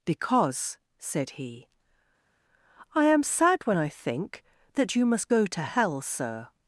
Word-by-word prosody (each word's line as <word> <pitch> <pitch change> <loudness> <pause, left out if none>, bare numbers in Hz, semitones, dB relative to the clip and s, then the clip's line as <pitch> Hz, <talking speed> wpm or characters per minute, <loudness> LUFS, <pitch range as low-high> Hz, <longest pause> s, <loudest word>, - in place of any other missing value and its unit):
"Because," 170 - 0 0.2
said 140 +1 -5
he, 125 0 -13 1.3
"I 305 -1 +4
am 305 -1 +6
sad 340 +2 +3
when 210 -4 +2
I 155 -3 0
think - - -7 0.3
that 265 -3 0
you 245 0 +3
must 235 -2 +1
go 225 -3 +3
to 175 -4 -5
hell, 185 - 0
sir." 115 -3 -6
210 Hz, 145 wpm, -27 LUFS, -, 1.3 s, am